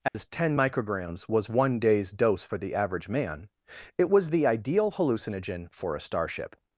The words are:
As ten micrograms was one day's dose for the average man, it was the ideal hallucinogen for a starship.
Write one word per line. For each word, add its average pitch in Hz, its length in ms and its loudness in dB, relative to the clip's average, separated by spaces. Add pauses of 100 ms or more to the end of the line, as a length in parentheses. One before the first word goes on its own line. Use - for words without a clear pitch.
As - 220 -4
ten 156 320 0
micrograms 101 720 -2
was 107 220 2
one 123 320 2
day's 104 320 4
dose 104 320 2
for 104 120 -6
the 92 160 -6
average 92 360 -2
man, 98 400 -4 (500)
it 180 100 4
was 190 220 4
the 156 160 2
ideal 131 460 2
hallucinogen 101 800 -2
for 80 240 -4
a 76 40 -6
starship. - 540 -4 (220)